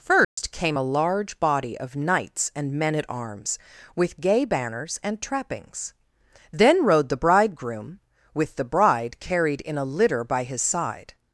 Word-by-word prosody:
First 375 +1 +3
came 160 -6 -1
a 130 0 -2
large 180 +8 0
body 140 -7 0
of 130 +2 -10
knights 180 +6 0
and 145 -2 -4
men 155 +1 0
at 150 - -1
arms, 110 -4 -5 0.4
with 175 0 -1
gay 210 +9 +3
banners 125 - -3
and 205 +1 -4
trappings. 275 -1 -6 0.6
Then 310 - +6
rode 150 -3 +5
the 140 - -1
bridegroom, 165 - +2 0.3
with 155 -1 -2
the 135 - -2
bride 120 - +2
carried 165 -6 0
in 155 -2 -7
a 140 - -2
litter 140 - +1
by 125 +1 -2
his 125 -2 -4
side. - - -2
150 Hz, 160 wpm, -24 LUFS, 130-185 Hz, 0.6 s, Then